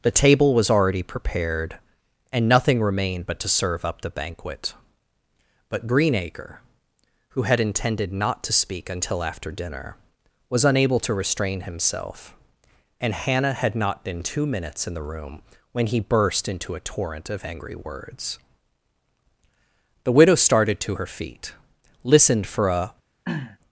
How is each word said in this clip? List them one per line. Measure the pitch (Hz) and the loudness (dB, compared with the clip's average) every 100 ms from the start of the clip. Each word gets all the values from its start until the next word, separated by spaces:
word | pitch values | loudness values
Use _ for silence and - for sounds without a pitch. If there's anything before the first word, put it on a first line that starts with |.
The | 120 | 2
table | - 139 139 143 | 4 6 6 6
was | 120 104 | 4 4
already | 107 95 92 | 4 4 0
prepared, | 90 - - 95 82 80 80 - _ _ _ _ _ | -6 -6 -4 -2 -2 -4 -6 -10 _ _ _ _ _
and | 127 113 | 0 4
nothing | 127 147 123 | 4 4 0
remained | 107 98 95 90 90 | 0 0 -2 -4 -6
but | 85 | -6
to | - | -2
serve | - 95 85 | -2 0 -2
up | 82 - | -6 -6
the | 87 | -8
banquet. | 73 78 82 85 69 - - _ _ _ _ _ _ _ _ _ | -8 -8 -8 -10 -8 -10 -12 _ _ _ _ _ _ _ _ _
But | 107 113 | -8 0
Greenacre, | 127 160 107 87 - - - _ _ _ _ _ _ _ | 2 2 0 -4 -12 -16 -20 _ _ _ _ _ _ _
who | 135 | -6
had | 113 120 | 0 2
intended | 107 101 120 110 98 | 2 0 -2 -2 -4
not | 98 107 - | -2 -2 -4
to | - | -2
speak | - - 92 - | -2 -2 -8 -8
until | 90 - 92 | -6 -4 -4
after | 82 - - | -4 -6 -10
dinner, | 80 87 67 - - _ _ _ _ _ | -8 -10 -10 -12 -18 _ _ _ _ _
was | 123 | 2
unable | 139 135 131 123 | 4 4 4 2
to | - | 0
restrain | 101 95 - 98 95 | -2 -2 -2 -2 -4
himself, | 92 85 - 90 - - - - _ _ _ _ _ _ | -8 -4 -4 -4 -8 -12 -20 -20 _ _ _ _ _ _
and | 120 | -4
Hannah | - - 131 139 | -2 -2 0 0
had | 127 113 | 0 -2
not | 110 101 - | 0 -2 -2
been | - 85 | -8 -6
two | - - | -6 -4
minutes | 147 107 80 - - | -2 -4 -6 -8 -8
in | |
the | 82 | -6
room | 73 80 71 76 _ _ _ | -8 -8 -10 -14 _ _ _
when | 120 113 | -4 0
he | 117 | -2
burst | 101 113 101 - - | 2 2 4 0 -6
into | 92 - | -8 -8
a | 82 | -10
torrent | - - 87 78 - | -8 -6 -6 -8 -8
of | 104 | -8
angry | - 82 78 80 | -8 -12 -12 -12
words. | - 71 - - - - _ _ _ _ _ _ _ _ _ _ _ _ _ _ _ _ | -12 -12 -14 -12 -12 -12 _ _ _ _ _ _ _ _ _ _ _ _ _ _ _ _
The | - | 4
widow | 123 165 | 8 10
started | 170 - 117 107 98 | 8 4 4 4 0
to | - | -4
her | 92 90 | -6 -8
feet, | - 71 - - - _ _ _ _ | -10 -14 -12 -18 -20 _ _ _ _
listened | 120 151 - 117 95 | 6 6 8 2 0
for | - 95 | 0 0
a | 87 92 _ _ _ - 156 123 98 _ | 0 -4 _ _ _ -8 -8 -8 -16 _